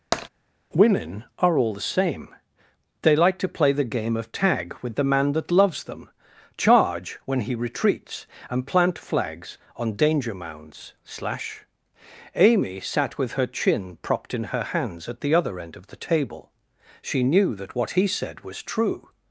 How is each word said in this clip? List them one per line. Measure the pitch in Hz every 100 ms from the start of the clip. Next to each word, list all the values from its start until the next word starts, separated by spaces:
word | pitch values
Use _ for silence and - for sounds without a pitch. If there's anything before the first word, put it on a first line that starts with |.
| _ - - _ _ _ _
Women | - 226 160 82 104 - -
are | 180 160
all | 117
the | 98
same, | - - 185 87 - - _ _ _ _ _ _
they | 156
like | 151 180 185
to | 185
play | - 143
the | 143
game | 127 120 113 113
of | 110
tag | - 190 117 87 -
with | 123 117
the |
man | 139 139 143
that | 147 -
loves | 175 196 143
them, | - 80 - _ _ - _ -
charge | 208 233 98 87 95 - -
when | 131
he | 104
retreats, | 117 120 - 214 117 - - - - -
and | 127 131
plant | 185 180 180
flags | - 143 87 80 - - _ -
on | 117 104
danger | 151 156 113
mounds/ | 95 85 78 78 - - _
slash | - - 104 127 - - _ _ _ _ - - - -
Amy | 208 226 101 95
sat | - - 139 -
with | 127
her | - 123
chin | - 202 135 92 87
propped | - 127 -
in | 120
her | 107 123
hands | 107 175 123 85 -
at | 123
the | 143
other | 160 139 92
end | 85 87
of | -
the | -
table, | - 160 127 78 - _ _ _ _ -
she | - 135
knew | 123 175 185
that | 98 98 120
what | 110
he | 180 202
said | - 82 78
was | 95 92
true. | - - 226 - - _ _